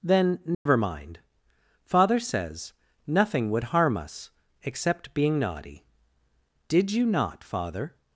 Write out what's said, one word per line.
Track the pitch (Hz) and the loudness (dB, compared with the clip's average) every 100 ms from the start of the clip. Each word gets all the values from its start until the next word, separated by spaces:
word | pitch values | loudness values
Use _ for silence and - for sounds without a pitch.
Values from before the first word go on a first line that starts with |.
"Then | 175 190 185 175 | 4 4 4 0
never | 160 170 143 123 | -4 -2 2 2
mind. | 101 76 73 82 _ _ _ _ _ _ | 2 -4 -12 -18 _ _ _ _ _ _
Father | _ 180 190 233 | _ 4 4 2
says, | 233 110 82 80 - _ _ _ | 0 -4 -4 -10 -16 _ _ _
nothing | - 165 214 135 110 | -2 0 2 0 0
would | 110 | -2
harm | 120 170 160 98 | 0 2 2 0
us, | 73 - - _ _ _ | -6 -14 -18 _ _ _
except | - - 170 175 - | -10 -4 -4 -4 -6
being | - 147 151 | -2 0 0
naughty. | 107 76 73 73 _ _ _ _ _ _ _ _ _ | -2 -4 -12 -18 _ _ _ _ _ _ _ _ _
Did | 165 196 | 2 2
you | 214 | 0
not, | 240 180 95 - | 2 0 -2 -6
father?" | - 98 87 85 147 _ _ | -8 -6 -4 -6 -8 _ _